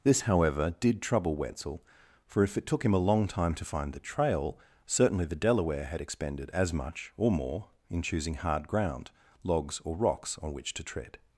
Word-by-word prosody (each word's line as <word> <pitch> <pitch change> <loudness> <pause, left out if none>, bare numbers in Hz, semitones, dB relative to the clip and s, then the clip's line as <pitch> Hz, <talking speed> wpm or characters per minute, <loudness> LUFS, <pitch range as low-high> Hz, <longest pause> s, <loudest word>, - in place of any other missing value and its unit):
This, 140 0 +7
however, 85 - +3
did 120 -4 +3
trouble 80 -3 +2
Wetzel, 75 - -6 0.4
for 100 - +3
if 100 - 0
it - - -1
took 150 +2 0
him 110 -5 +5
a 95 - +5
long 105 +3 +4
time 85 -1 0
to - - -8
find 70 -1 -4
the 70 - -11
trail, - - 0 0.3
certainly 100 -8 +4
the 85 +2 -5
Delaware 80 -8 +2
had 70 - -6
expended 70 -3 -6
as 90 0 +1
much, 75 -6 -6
or 115 +3 +4
more, 70 -9 -2 0.2
in 85 -1 -2
choosing 80 -2 -2
hard 75 -3 -2
ground, 95 -11 -1 0.3
logs 80 -4 -1
or 80 +1 -4
rocks - - 0
on 75 -1 -7
which 70 - -5
to - - -6
tread. - - -10
85 Hz, 195 wpm, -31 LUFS, 75-100 Hz, 0.4 s, This